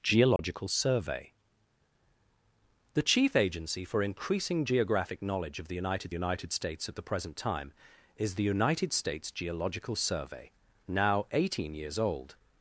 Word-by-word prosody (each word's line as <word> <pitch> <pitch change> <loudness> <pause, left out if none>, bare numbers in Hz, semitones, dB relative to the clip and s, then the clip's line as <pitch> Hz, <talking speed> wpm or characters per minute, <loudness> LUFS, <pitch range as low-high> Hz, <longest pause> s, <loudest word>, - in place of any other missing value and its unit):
Geological 110 -5 +5
Survey. 130 +1 +1 1.6
The 150 - +3
chief 270 - +6
agency 90 -1 +1
for 95 - 0
increasing 170 - -1
geographic 110 -8 +1
knowledge 95 -7 -3
of 85 - -10
the 90 - -6
United 95 0 -3
United 90 +1 -2
States - - -2
at - - -11
the - - -8
present - - -5
time 70 0 -4 0.4
is 105 -3 -2
the 105 -1 +1
United 155 - +2
States - - -1
Geological 85 -1 -4
Survey, - - -2 0.4
now 100 +2 +3
eighteen 150 - 0
years 75 -1 -7
old. 105 -12 -2
100 Hz, 135 wpm, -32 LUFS, 90-125 Hz, 1.6 s, chief